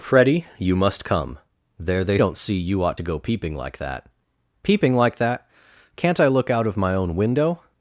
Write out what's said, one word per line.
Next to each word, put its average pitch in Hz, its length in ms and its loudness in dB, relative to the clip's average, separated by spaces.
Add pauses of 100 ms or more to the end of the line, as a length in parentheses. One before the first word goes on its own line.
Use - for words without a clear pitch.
"Freddy, 135 440 4 (120)
you 92 180 0
must 95 300 0
come. 69 340 -4 (400)
There 90 240 -2
they 98 140 0
don't 95 200 0
see 104 200 -4
you 92 260 -2
ought 87 160 -2
to 92 60 -12
go 80 160 -6
peeping 90 360 -6
like 65 240 -10
that." 67 280 -10 (560)
"Peeping 160 340 2
like 120 200 2
that! 120 300 -4 (500)
Can't - 220 0
I 160 80 4
look 131 240 2
out 117 160 2
of 101 100 -2
my 95 180 0
own 92 200 0
window?" 127 480 0 (180)